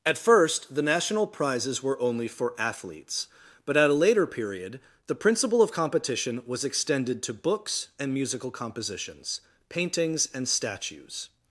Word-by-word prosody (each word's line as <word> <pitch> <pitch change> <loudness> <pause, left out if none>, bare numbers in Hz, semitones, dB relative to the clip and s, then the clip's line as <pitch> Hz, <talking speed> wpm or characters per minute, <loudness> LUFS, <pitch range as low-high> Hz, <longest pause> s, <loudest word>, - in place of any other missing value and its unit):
At 160 0 +3
first 165 -11 +5
the 150 - 0
national 175 +8 +2
prizes 135 - -2
were 135 0 -2
only 115 -1 -1
for 120 +1 -4
athletes, 110 -1 -4 0.4
but 145 +1 +1
at 150 0 +8
a 145 +1 +3
later 225 +7 +6
period 100 +2 -8 0.3
the - - -2
principle 230 +3 +4
of 215 - +5
competition 155 -7 -1
was 125 +2 -4
extended 130 -3 0
to 125 - -3
books 210 - -2
and 140 -1 -3
musical 130 -1 -3
compositions, 115 -3 -6 0.3
paintings 165 -3 0
and 130 -1 -5
statues. - - -3
135 Hz, 145 wpm, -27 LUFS, 125-165 Hz, 0.4 s, at